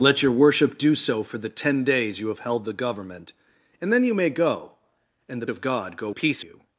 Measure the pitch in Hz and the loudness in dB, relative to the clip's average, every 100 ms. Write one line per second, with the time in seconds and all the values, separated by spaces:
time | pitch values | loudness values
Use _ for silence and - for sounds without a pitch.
0 | 135 139 139 120 147 143 143 - 147 147 | 4 4 2 6 6 6 2 2 0 2
1 | - 113 104 120 110 - 147 139 131 131 | 0 -2 -4 -8 -8 -4 0 0 2 2
2 | 110 95 107 104 120 120 107 104 123 104 | 0 -4 -6 -6 -4 -4 -4 -6 -6 -6
3 | 95 90 85 _ _ _ _ _ 185 240 | -10 -14 -18 _ _ _ _ _ 0 2
4 | 254 202 170 139 165 98 76 _ _ _ | 2 2 0 2 0 0 -8 _ _ _
5 | _ _ - 123 117 110 135 123 92 90 | _ _ -12 -8 -6 -6 -4 -4 -4 -8
6 | 107 101 156 131 85 - _ | -8 -2 -2 -2 -8 -18 _